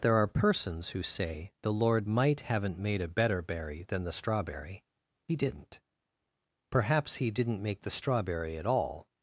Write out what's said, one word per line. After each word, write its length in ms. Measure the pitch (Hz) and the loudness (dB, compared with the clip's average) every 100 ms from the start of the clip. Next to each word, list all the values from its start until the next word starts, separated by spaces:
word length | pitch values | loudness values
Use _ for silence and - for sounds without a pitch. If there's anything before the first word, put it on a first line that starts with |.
There 140 | 117 | 6
are 100 | 113 | 6
persons 640 | 107 - 208 - 98 82 87 | 4 4 2 2 -2 -6 -6
who 140 | 95 | -4
say 480 | - - 85 78 90 _ | -2 -2 -2 -4 -10 _
the 100 | 107 | -2
Lord 380 | 107 117 113 104 | 2 4 4 2
might 340 | 113 139 143 | 2 4 2
haven't 380 | - 113 101 90 | 0 0 0 -2
made 220 | 104 101 | -2 0
a 60 | 85 | 0
better 320 | 85 113 92 | 2 2 2
berry 420 | 82 85 78 76 | -2 -6 -6 -8
than 220 | 90 95 | -4 -4
the 80 | 87 | -4
strawberry, 720 | - - 107 90 71 73 95 _ _ _ _ - | -4 -2 -2 -2 -8 -10 -14 _ _ _ _ -4
He 80 | |
didn't. 460 | 165 135 73 - - _ _ _ _ _ _ _ _ _ | -2 -2 -4 -18 -20 _ _ _ _ _ _ _ _ _
Perhaps 440 | 131 110 156 - | 0 4 0 0
He 160 | - 123 | -2 -2
didn't 300 | 107 117 104 | 0 0 0
make 200 | 104 98 | -2 -4
the 80 | 98 | -4
strawberry 680 | - - 123 90 82 82 80 | -2 0 0 0 -2 -2 -4
at 80 | |
all. 440 | 90 127 73 80 - _ | 0 0 0 -8 -14 _